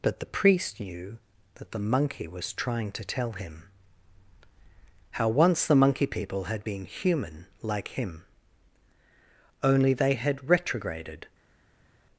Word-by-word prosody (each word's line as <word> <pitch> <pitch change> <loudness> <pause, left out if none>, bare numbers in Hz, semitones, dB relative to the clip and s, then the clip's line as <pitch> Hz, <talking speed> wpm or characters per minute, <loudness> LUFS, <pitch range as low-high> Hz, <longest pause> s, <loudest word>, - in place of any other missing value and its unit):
But - - -1
the - - -6
priest 195 -8 +3
knew 95 +2 -9 0.4
that - - -15
the 110 - -5
monkey 130 - 0
was 90 +1 -6
trying 115 -4 -3
to 110 - -6
tell 120 +4 -3
him 85 -5 -11 1.5
how 115 - +1
once 160 +9 +5
the 150 - +6
monkey 135 +1 +5
people 95 -6 -5
had 110 -2 -5
been 100 -3 -6
human 95 - -2 0.2
like 105 -2 -3
him. 90 -11 -6 1.4
Only 135 0 +5
they 135 +2 +3
had 135 +1 -2
retrograded 120 - -1
115 Hz, 130 wpm, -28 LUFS, 95-135 Hz, 1.5 s, the